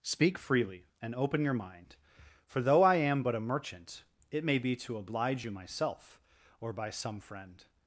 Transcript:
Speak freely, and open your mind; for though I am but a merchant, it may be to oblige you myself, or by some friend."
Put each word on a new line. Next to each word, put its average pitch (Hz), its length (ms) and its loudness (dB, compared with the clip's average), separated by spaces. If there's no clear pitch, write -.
Speak - 360 2
freely, 101 460 0
and 117 140 -8
open 143 300 0
your 143 100 2
mind; 92 420 -8
for - 120 -2
though 135 220 6
I 185 140 8
am 143 260 2
but 123 140 0
a 110 40 -2
merchant, 110 680 -6
it 156 140 -4
may 143 120 2
be 127 200 0
to 120 200 -8
oblige 117 500 -2
you 113 60 -6
myself, 98 720 -6
or 113 120 -6
by 107 180 -4
some 107 280 -8
friend." 98 460 -16